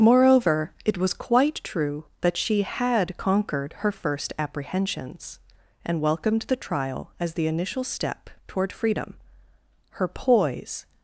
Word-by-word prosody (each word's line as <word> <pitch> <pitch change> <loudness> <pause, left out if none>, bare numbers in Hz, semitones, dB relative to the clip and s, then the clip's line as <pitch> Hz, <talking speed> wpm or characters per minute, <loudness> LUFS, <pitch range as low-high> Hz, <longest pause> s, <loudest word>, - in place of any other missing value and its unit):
Moreover, 235 -10 +7
it 215 -3 +1
was 185 +1 +1
quite 265 +6 +2
true 150 -2 -3 0.2
that 175 -1 +2
she 215 -3 +2
had 205 -3 0
conquered 175 -8 0
her 210 -1 +1
first 145 -7 -3
apprehensions 150 +1 -4 0.5
and 170 -2 -1
welcomed 170 +9 +1
the 260 +3 0
trial 135 - -4
as 170 -1 -2
the 160 -2 0
initial 175 +11 -2
step - - -4 0.2
toward 190 0 -2
freedom. 220 -1 -2 0.8
Her - - -2
poise 250 -2 +1
185 Hz, 130 wpm, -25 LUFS, 155-225 Hz, 0.8 s, Moreover